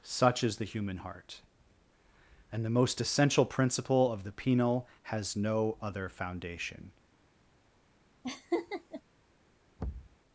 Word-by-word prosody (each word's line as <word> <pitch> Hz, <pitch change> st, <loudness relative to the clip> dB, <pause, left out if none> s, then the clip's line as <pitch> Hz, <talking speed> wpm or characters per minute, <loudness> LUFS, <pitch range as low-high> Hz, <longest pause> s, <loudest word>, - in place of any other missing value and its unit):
Such 125 Hz, 0 st, +4 dB
is 110 Hz, -4 st, +1 dB
the 110 Hz, -, -4 dB
human 100 Hz, -2 st, -5 dB
heart, -, -, -13 dB, 1.1 s
and 115 Hz, +1 st, -3 dB
the 110 Hz, -, -2 dB
most 125 Hz, 0 st, +3 dB
essential 140 Hz, +4 st, +5 dB
principle 130 Hz, -1 st, +3 dB
of 100 Hz, -3 st, -7 dB
the 105 Hz, 0 st, -10 dB
penal 125 Hz, +1 st, +2 dB, 0.2 s
has 105 Hz, -3 st, -3 dB
no 110 Hz, +1 st, +1 dB
other 100 Hz, -3 st, -5 dB
foundation. 90 Hz, -2 st, -7 dB
110 Hz, 100 wpm, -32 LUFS, 100-125 Hz, 1.1 s, essential